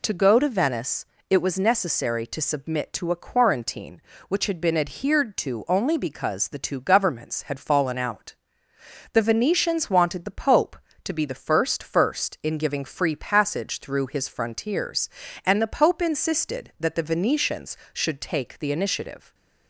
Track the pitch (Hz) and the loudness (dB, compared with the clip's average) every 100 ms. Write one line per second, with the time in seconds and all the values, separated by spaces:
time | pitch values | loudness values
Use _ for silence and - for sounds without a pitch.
0 | - 180 196 226 285 208 143 120 127 - | -6 2 6 6 4 2 0 0 -4 -8
1 | - _ _ 185 175 185 202 240 165 - | -10 _ _ 2 2 2 0 0 -2 -2
2 | 127 117 117 - 147 143 147 160 - - | -2 -2 -4 -6 -4 -6 -2 -4 -4 -6
3 | 170 175 - 247 233 131 117 - 82 92 | -4 -4 -2 2 4 2 -4 -8 -12 -16
4 | _ - - 202 - 175 170 160 143 - | _ -20 -6 -2 -2 0 2 2 -2 -2
5 | 277 302 240 - 139 117 - 190 254 320 | 2 2 2 -4 -4 -4 0 2 2 0
6 | 180 - 123 101 - 185 - 135 135 190 | -2 -2 -4 -2 -6 -6 -6 -6 4 4
7 | 190 117 - - - 135 - 143 131 127 | 4 -2 -8 -12 -8 -10 0 2 2 -2
8 | 123 104 - _ _ _ _ _ - - | -4 -6 -14 _ _ _ _ _ -20 -20
9 | - 226 214 226 254 349 339 330 - 185 | 0 2 4 4 4 2 0 -2 2 2
10 | 175 180 175 - - 240 - - _ _ | 2 -2 -8 -4 4 4 4 -8 _ _
11 | - 156 147 131 - 156 262 - - 180 | -8 -4 -4 -4 2 2 2 -4 0 2
12 | 120 - - - 156 156 147 143 135 - | 2 0 -8 -4 -4 -2 -2 -2 -8 -2
13 | 175 151 - 208 196 127 110 - - 139 | -2 -2 0 2 2 -4 -6 -10 -2 -2
14 | 131 143 - - 117 113 214 185 104 - | -2 -4 -6 -6 -6 -6 -4 -4 -2 -4
15 | - - - - - 202 220 - 320 349 | -6 -10 -18 -6 0 0 0 4 2 4
16 | 339 294 - 311 - 87 - _ 160 165 | -2 -2 -2 -2 -4 -8 -10 _ -2 -2
17 | 151 165 208 294 - 95 71 - - - | -2 0 2 0 0 -4 -8 -16 -14 -4
18 | - 139 - 156 123 - 143 147 190 - | -4 -4 -4 -4 -4 -6 -4 -2 -2 -2
19 | - - _ _ _ _ | -6 -12 _ _ _ _